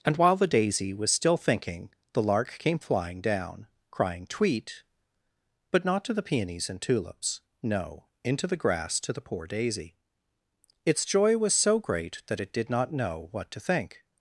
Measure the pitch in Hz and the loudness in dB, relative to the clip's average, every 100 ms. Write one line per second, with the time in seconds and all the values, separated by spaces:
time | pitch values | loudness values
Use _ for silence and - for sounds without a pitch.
0 | - 151 175 190 190 127 107 - 95 98 | 0 4 4 6 4 4 4 0 -4 -2
1 | 107 - 165 170 - 110 - 87 95 _ | 0 2 2 2 2 0 -2 -10 -12 _
2 | _ - 107 101 123 - 156 165 - 113 | _ 0 2 2 0 -2 -2 -2 0 -2
3 | 87 90 110 101 87 87 110 _ _ - | -2 -4 -2 -2 -4 -12 -18 _ _ -2
4 | 92 87 92 - 208 113 - - _ _ | -2 -2 -10 0 2 2 -4 -18 _ _
5 | _ _ _ _ _ _ _ 180 185 190 | _ _ _ _ _ _ _ 0 2 -2
6 | - 214 - 135 92 87 - 92 - 120 | -2 -4 0 -2 -2 -6 -8 -6 0 0
7 | - - - - _ _ 117 104 80 76 | 0 -6 -6 -8 _ _ -2 -2 -4 -12
8 | _ _ 120 139 180 175 110 85 80 - | _ _ -2 -2 -2 0 2 0 -2 -4
9 | - 113 - 95 82 104 120 101 82 _ | -4 -8 -8 -10 -6 -4 -2 -4 -10 _
10 | _ _ _ _ _ _ _ _ - 151 | _ _ _ _ _ _ _ _ 0 0
11 | - 196 208 226 214 - 208 220 - 87 | 2 4 4 4 2 4 4 2 2 -2
12 | 85 - - 98 98 117 110 120 127 151 | -2 -10 -6 -4 -2 -2 0 0 0 -2
13 | 104 80 85 104 90 107 - 175 95 - | -2 -4 -8 -8 -8 -8 0 0 0 -12
14 | _ _ | _ _